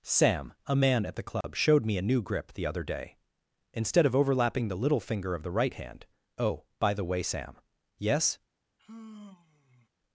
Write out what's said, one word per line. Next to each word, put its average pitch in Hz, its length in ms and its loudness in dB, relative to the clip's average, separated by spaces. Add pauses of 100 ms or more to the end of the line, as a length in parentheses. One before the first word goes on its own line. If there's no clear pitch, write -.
"Sam, 80 520 2 (100)
a 143 100 0
man 131 300 4
at 82 100 -6
the - 140 -8
club 95 260 -6
showed 151 300 4
me 110 100 2
a 92 120 0
new 123 160 4
grip 90 300 -4
the - 120 -4
other 80 160 -2
day. 69 360 -6 (540)
Instead 143 360 2
of 117 80 2
overlapping 127 520 2
the 95 100 -2
little 131 220 0
finger 98 360 -2
of 78 80 -6
the 87 80 -4
right 117 240 0
hand... 60 320 -12 (320)
Oh, 107 240 -2 (160)
by 104 160 2
the 95 100 -2
way, 90 160 0
Sam." - 360 -6 (420)
"Yes?" 110 400 0 (1800)